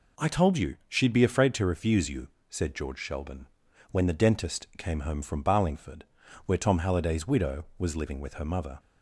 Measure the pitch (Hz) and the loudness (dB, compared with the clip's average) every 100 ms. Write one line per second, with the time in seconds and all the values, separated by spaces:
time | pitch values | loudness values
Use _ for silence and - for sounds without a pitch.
0 | _ - 151 - 185 170 76 - _ - | _ -4 -2 4 4 4 -2 -6 _ 0
1 | 131 117 120 - 135 - 92 85 110 107 | 4 6 4 6 2 4 0 0 2 2
2 | 71 67 64 _ _ - 78 - 69 67 | 2 -6 -10 _ _ -6 -4 -4 -8 -8
3 | - 69 71 67 67 _ _ _ - 95 | -8 -8 -8 -14 -16 _ _ _ -4 0
4 | 90 80 110 110 87 - - - - 78 | 2 4 4 4 -2 -8 -12 -10 -4 -4
5 | 71 73 - 76 80 104 87 71 - 76 | -4 -6 -4 -2 2 2 2 -4 -12 -18
6 | - _ - - - 90 110 90 92 90 | -20 _ -20 -14 -2 0 2 2 2 0
7 | 82 80 78 139 78 69 - - 87 78 | 0 -2 0 0 0 -6 -12 -6 -4 -2
8 | 76 69 69 - 73 90 73 65 _ _ | -6 -6 -10 -8 -4 -4 -6 -14 _ _